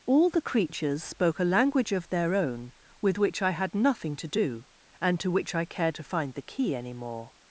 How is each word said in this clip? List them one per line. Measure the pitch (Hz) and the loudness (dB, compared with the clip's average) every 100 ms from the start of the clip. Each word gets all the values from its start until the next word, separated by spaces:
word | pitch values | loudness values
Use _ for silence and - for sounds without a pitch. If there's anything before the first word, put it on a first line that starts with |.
| - | 4
All | 277 349 | 4 6
the | 330 | 2
creatures | - 240 180 - 147 143 | 0 0 0 -2 -2 -2
spoke | - - 175 156 | -6 0 0 2
a | |
language | 180 185 277 269 233 | 2 4 4 2 0
of | 190 - | -2 -2
their | 180 170 | 0 2
own, | 196 151 120 123 - - - | 0 0 -4 -10 -16 -20 -2
with | 202 190 | 0 2
which | 196 - | 0 0
I | 190 | -2
had | 170 190 | 0 -2
nothing | 202 262 254 160 | 2 2 2 -4
to | 143 160 | -6 -4
do, | 226 170 117 - _ _ - | 0 0 -2 -12 _ _ -2
and | 180 175 | 0 0
to | 185 | 0
which | 165 - | 0 -2
I | 165 | -4
cared | 170 - 165 | -4 -2 -2
to | 156 | -2
find | 151 175 143 | -6 -4 -4
the | 131 | -8
key | - - 240 | -10 -4 -2
any | 131 123 | -2 -6
more. | 123 120 113 117 _ _ | -8 -8 -8 -10 _ _